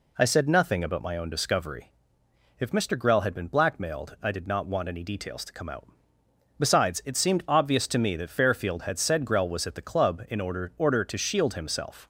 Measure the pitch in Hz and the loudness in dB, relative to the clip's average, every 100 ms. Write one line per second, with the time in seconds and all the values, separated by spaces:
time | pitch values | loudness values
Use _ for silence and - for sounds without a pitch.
0 | _ - 127 156 143 175 175 92 82 85 | _ 2 4 4 4 4 4 0 0 -2
1 | 90 85 85 80 - 95 78 64 - _ | -4 -4 -4 -6 0 0 -2 -12 -14 _
2 | _ _ _ _ _ _ 123 208 - 143 | _ _ _ _ _ _ -2 -2 -2 0
3 | 120 110 101 90 85 139 160 - 87 73 | 4 4 2 -4 -2 2 2 0 -8 -6
4 | - - 110 98 87 101 90 95 90 87 | -10 -6 -6 -4 -4 -4 -2 -4 -4 -6
5 | 87 101 87 62 - - 82 67 - _ | -6 -6 -8 -10 -12 -10 -10 -10 -14 _
6 | _ _ _ _ _ _ 147 170 98 90 | _ _ _ _ _ _ 4 4 4 -2
7 | - 131 180 - - 151 143 135 - 123 | -6 -2 0 0 4 2 4 0 2 0
8 | 113 82 87 - 131 117 101 85 98 92 | 2 0 -4 2 2 2 -2 -2 -4 -4
9 | - 160 127 104 90 85 92 - - 170 | 0 0 2 2 2 -2 -4 -8 -4 2
10 | 117 87 120 107 92 92 90 - 151 123 | 2 2 -6 -4 -2 -4 -6 0 2 2
11 | 98 101 - 202 143 92 78 - - - | 0 -4 -2 0 0 -2 -6 -6 -8 -14